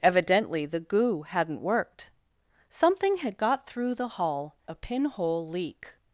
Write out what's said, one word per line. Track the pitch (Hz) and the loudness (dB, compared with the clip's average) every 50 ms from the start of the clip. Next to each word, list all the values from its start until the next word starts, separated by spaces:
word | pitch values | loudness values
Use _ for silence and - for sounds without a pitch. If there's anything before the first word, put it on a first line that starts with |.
| - | 6
Evidently | 180 180 185 170 185 185 208 220 - 170 160 147 | 6 6 6 4 4 4 4 4 0 -2 -4 -2
the | 147 165 165 | -2 -4 -6
goo | 165 _ 202 208 240 247 202 151 151 | -4 _ 2 2 4 2 0 -2 -6
hadn't | - 185 180 160 160 151 113 | -4 -2 -2 0 0 -2 -4
worked. | 131 175 220 233 - _ _ - - - _ _ _ _ _ _ _ _ _ _ _ _ | -2 0 0 0 -2 _ _ -20 -20 -20 _ _ _ _ _ _ _ _ _ _ _ _
Something | - - 330 339 381 - 392 392 403 | -2 2 4 4 4 4 0 0 0
had | 359 320 233 196 | 0 -2 -6 -2
got | - 214 220 277 269 _ | 0 0 0 0 0 _
through | - - 240 240 247 247 | -12 -8 -4 -4 -4 -2
the | 233 247 | -4 -6
hull | 233 - - 175 160 147 139 143 151 _ _ _ - | -8 -2 -2 -2 0 0 -2 -6 -8 _ _ _ -16
a | 160 | -14
pinhole | _ - - 240 262 285 294 - - 175 165 165 165 165 | _ -8 -6 -2 -2 -2 -2 -2 -2 -2 0 0 -2 -4
leak. | 160 165 180 175 147 - _ - - - _ _ _ | -4 -4 -4 -4 -6 -8 _ -20 -20 -20 _ _ _